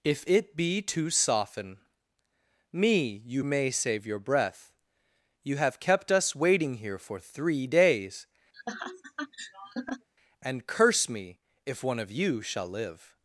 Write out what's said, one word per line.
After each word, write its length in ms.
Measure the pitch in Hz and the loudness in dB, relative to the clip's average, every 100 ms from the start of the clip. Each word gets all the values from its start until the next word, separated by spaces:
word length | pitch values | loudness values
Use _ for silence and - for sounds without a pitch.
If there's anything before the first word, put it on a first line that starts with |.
"If 200 | 151 143 | 0 -2
it 300 | - 196 - | 2 2 2
be 260 | 151 170 196 | -4 -2 -2
to 300 | 202 165 156 | -2 -4 0
soften 640 | - - 110 101 - 95 95 _ _ _ _ _ _ _ _ _ | 0 2 2 0 -8 -10 -14 _ _ _ _ _ _ _ _ _
me, 500 | 170 220 208 127 101 | 2 4 4 2 -6
you 180 | 120 131 | -6 -2
may 260 | 143 143 135 | 0 0 0
save 380 | 123 123 107 107 | -2 -2 -2 -2
your 120 | 104 | -6
breath. 520 | 101 139 101 - - _ _ _ _ _ _ _ | 0 2 2 -4 -20 _ _ _ _ _ _ _
You 140 | 139 143 | -6 0
have 240 | 139 - | 0 0
kept 280 | - 190 - | 2 2 4
us 240 | 190 - | 2 2
waiting 420 | 139 170 190 151 | 0 4 4 2
here 240 | 120 107 98 | -4 -8 -10
for 200 | - 98 | -8 -12
three 480 | - - 165 143 131 | -10 -4 -2 -2 2
days, 580 | 160 180 117 95 - - _ _ - - 220 - - - - 294 - - - 202 247 - 262 _ _ _ _ | 6 6 4 -2 -12 -18 _ _ -16 -14 -12 -14 -14 -14 -12 -12 -12 -16 -16 -12 -10 -8 -12 _ _ _ _
and 240 | 131 131 - | -8 -8 -8
curse 420 | - 226 - - | 4 4 4 -2
me 300 | 113 92 90 _ _ - | -6 -10 -16 _ _ -10
if 160 | 131 | -4
one 160 | 131 120 | -4 -2
of 140 | 98 | -4
you 320 | 117 196 117 | -2 -2 -2
shall 240 | - 107 90 | -4 -6 -6
live!" 460 | 98 104 80 - _ | -6 -6 -8 -20 _